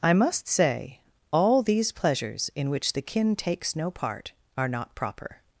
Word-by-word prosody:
I 165 +1 +6
must 235 - +3
say, - - +1 0.3
all 205 - +6
these 220 -1 +2
pleasures 125 - -1
in 140 -1 -2
which 140 -1 0
the 140 - -4
kin 220 +5 +1
takes 175 -4 -3
no 160 +3 -3
part, - - -7 0.2
are 130 0 +1
not 120 -2 -6
proper. - - -8
170 Hz, 170 wpm, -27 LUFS, 140-215 Hz, 0.3 s, I